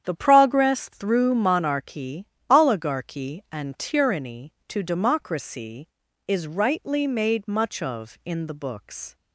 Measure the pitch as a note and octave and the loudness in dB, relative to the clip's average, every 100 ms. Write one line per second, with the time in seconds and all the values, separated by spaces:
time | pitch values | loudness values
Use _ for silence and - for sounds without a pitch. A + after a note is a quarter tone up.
0 | - F3 - C#4 C#4 C#4 C4+ C4+ - _ | -6 -2 8 8 8 4 2 0 -6 _
1 | G3+ A#3+ B3 B3 G3 F3+ D#3+ C#3+ - D#3 | 0 2 2 2 2 2 2 -2 -4 -10
2 | B2+ D3+ G3+ _ _ C4+ D#4 G3 D3+ C3+ | -8 -10 -12 _ _ 6 6 2 -2 -4
3 | - C#3+ C3 E3 _ D#3 C#3+ - - D4 | -6 -8 -8 -8 _ -8 -8 -8 -4 0
4 | C#4 E3+ B2+ A#2 C#3+ _ _ G#3+ F3 F3 | 0 -2 -6 -12 -16 _ _ -6 -4 0
5 | A3 D4+ - D3+ - - A2+ A#2 D#3 _ | 0 0 -2 -8 -6 -10 -10 -12 -16 _
6 | _ _ - F#3+ D#3 E3+ A3 D4+ - D4 | _ _ -4 -4 -4 -2 -2 -2 -4 -2
7 | C#4+ A#3+ G#3+ A3+ G#3 G#3 A3+ - D3 A#2 | -2 -2 0 -2 -2 -2 -2 -4 -6 -6
8 | A2 - - E3 D#3+ D3 C#3 G#2 _ - | -10 -14 -8 -6 -6 -6 -8 -8 _ -16
9 | - _ _ | -16 _ _